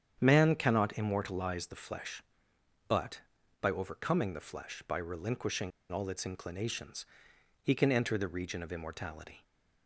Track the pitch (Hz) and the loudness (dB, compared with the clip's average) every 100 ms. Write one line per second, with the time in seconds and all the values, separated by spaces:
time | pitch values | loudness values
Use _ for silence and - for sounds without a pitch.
0 | _ _ 127 147 156 156 131 113 104 - | _ _ 6 8 8 4 4 4 2 0
1 | 107 101 - 92 92 90 - - - - | 0 0 0 -4 -2 -4 -8 -12 -10 -8
2 | - - _ _ _ _ _ _ _ 101 | -8 -12 _ _ _ _ _ _ _ 0
3 | 76 - _ _ _ _ 101 90 95 - | 0 -14 _ _ _ _ 0 0 -4 -6
4 | - 175 104 78 - 73 - - - 76 | 0 2 2 -4 -8 -12 -10 -14 -4 -4
5 | 85 87 98 127 104 - 92 - _ 90 | -2 -4 -4 -2 -2 -2 -6 -8 _ -4
6 | 98 92 95 92 90 90 113 - - - | -2 -4 -6 -6 -8 -4 -4 -4 -10 -14
7 | - - - _ _ _ - 131 139 120 | -14 -20 -20 _ _ _ 0 4 4 4
8 | 117 107 92 87 90 90 82 87 80 - | 2 0 0 -4 -6 -6 -6 -6 -8 -8
9 | 90 78 - - _ _ _ _ | -10 -10 -16 -18 _ _ _ _